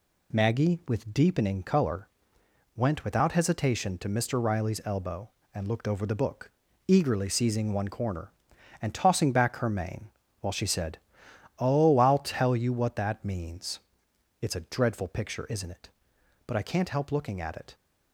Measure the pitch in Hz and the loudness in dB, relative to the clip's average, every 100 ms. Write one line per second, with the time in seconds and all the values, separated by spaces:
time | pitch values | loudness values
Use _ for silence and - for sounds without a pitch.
0 | _ _ _ 110 110 120 165 170 - 113 | _ _ _ 2 2 4 2 0 -2 -4
1 | 107 104 170 180 101 98 - 147 95 85 | -2 2 2 4 0 -2 0 0 0 -4
2 | - _ _ _ _ _ _ - 131 151 | -10 _ _ _ _ _ _ 0 0 0
3 | - - 156 175 165 170 139 117 104 92 | -2 2 2 2 0 0 0 0 -2 -4
4 | 101 104 - 127 117 110 110 107 107 98 | -2 -2 -2 0 2 0 0 -2 -4 -4
5 | 90 85 113 _ _ 104 98 113 107 98 | -4 -8 -12 _ _ -8 -4 -4 -2 -4
6 | 104 107 127 - - _ _ _ - 190 | -2 -2 -2 -4 -20 _ _ _ 4 4
7 | 147 104 98 - 120 110 107 101 101 - | 4 0 -2 0 0 0 -2 -2 -4 -4
8 | 120 85 82 _ _ - - - 110 - | -4 -4 -10 _ _ -20 -20 -8 -8 2
9 | 185 - 147 127 120 - 117 101 82 90 | 4 4 4 4 2 0 -2 -2 -4 -10
10 | 104 _ _ _ 98 - 101 - 82 - | -16 _ _ _ -6 -4 -2 -2 -4 -8
11 | _ _ - - - - 127 143 160 131 | _ _ -20 -20 -20 -2 2 6 6 8
12 | 127 139 - - 127 120 123 120 120 - | 6 4 0 0 2 2 0 0 -2 -2
13 | 104 107 101 92 82 87 - - _ _ | -4 -4 -6 -6 -8 -10 -10 -12 _ _
14 | _ _ _ _ 113 92 82 - 120 - | _ _ _ _ -6 -6 -8 0 0 0
15 | 92 - 104 - - 113 87 87 - _ | -6 -6 -6 -8 -6 -8 -8 -12 -20 _
16 | _ _ _ _ - 113 - 175 180 143 | _ _ _ _ -6 -4 -2 -2 -2 -4
17 | 143 147 143 95 80 - - - _ _ | -2 -4 -4 -6 -6 -8 -16 -20 _ _
18 | _ | _